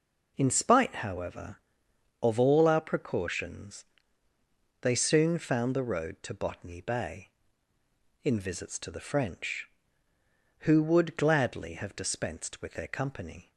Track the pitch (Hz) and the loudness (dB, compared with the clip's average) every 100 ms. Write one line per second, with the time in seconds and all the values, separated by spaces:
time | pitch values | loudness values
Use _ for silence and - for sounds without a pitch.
0 | _ _ _ - 135 - - 247 240 - | _ _ _ 0 2 2 4 4 4 -4
1 | 104 90 87 - 87 - _ _ _ _ | -6 -6 -8 -10 -14 -14 _ _ _ _
2 | _ _ 120 110 127 147 160 160 - 165 | _ _ 0 4 6 8 6 4 0 -6
3 | - 117 85 - 87 90 98 - _ _ | -2 -2 -2 -4 -8 -12 -16 -18 _ _
4 | _ _ _ _ _ _ _ _ 127 123 | _ _ _ _ _ _ _ _ 0 0
5 | - 156 160 170 - 123 120 131 123 87 | 4 4 4 0 -2 0 0 -2 -2 -4
6 | 82 - - 107 90 - 90 87 - 120 | -4 -10 -12 -4 -4 -6 -14 -10 -4 -2
7 | 87 90 - _ _ _ _ _ _ _ | -4 -8 -18 _ _ _ _ _ _ _
8 | _ _ 151 110 95 87 - - - 85 | _ _ -2 -2 -2 -8 -10 -10 -10 -12
9 | - 143 110 - - - - _ _ _ | -2 -2 -2 -6 -8 -8 -12 _ _ _
10 | _ _ _ _ _ _ - 156 156 170 | _ _ _ _ _ _ 4 4 6 4
11 | 165 - 147 156 120 - 82 82 101 - | 4 0 2 4 2 -2 -12 -8 -10 -6
12 | 95 - - 80 - - 82 - 80 - | -6 -4 -6 -6 -12 -10 -10 -8 -8 -4
13 | 135 - 85 87 _ | -6 -6 -12 -14 _